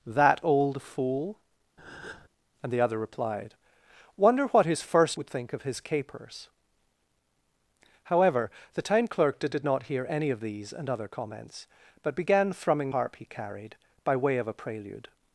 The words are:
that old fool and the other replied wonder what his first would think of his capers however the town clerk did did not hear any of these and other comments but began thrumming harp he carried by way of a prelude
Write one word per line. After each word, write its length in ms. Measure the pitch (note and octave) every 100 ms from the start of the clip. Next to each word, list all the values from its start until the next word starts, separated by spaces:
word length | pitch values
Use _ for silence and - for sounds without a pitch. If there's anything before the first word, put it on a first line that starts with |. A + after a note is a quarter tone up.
that 340 | - A2+ C#3+ C#3+
old 380 | E3+ C#3+ C#3 C3+
fool 560 | - - C3 C3+ F3 G#3+ _ _ _ _ - - - - - _ _ _
and 80 | B2+
the 100 | A#2+
other 180 | A#2+ A2
replied 560 | A2 - A2+ G#2 G2+ _ _ _ _ - - -
wonder 300 | G3 B3+ C#4
what 200 | A#3 E3
his 160 | D#3+
first 360 | - E3 D#3+ -
would 100 | C#3
think 260 | C3+ A#2+
of 100 | C3
his 180 | C3+ A#2
capers 680 | - D3+ C3+ - - - - _ _ _ _ _ _ _ _ _ _ _ _ _ _ _
however 460 | - F3 F#3 B2+ A2 - -
the 80 | -
town 260 | - G#3+ A#3
clerk 300 | - D3 -
did 160 | D3
did 160 | D3
not 200 | D3 C3+
hear 220 | B2+ C3+ B2+
any 220 | D3+ D3+
of 100 | A2+
these 320 | A2 G#2 G2+
and 160 | - C3
other 200 | A#2+ G#2
comments 580 | - A2 A2 A2+ - - _ _ _
but 120 | D3+
began 380 | C#3+ E3+ G3 G3
thrumming 380 | F3+ - D3 C3+
harp 240 | C3 A#2+ -
he 80 |
carried 500 | A2+ - G#2 G2+ A2 - _ _
by 140 | - C3+
way 200 | C#3 B2+
of 100 | A2
a 60 |
prelude 560 | G#2 - A2 G2+ G2+ - _ _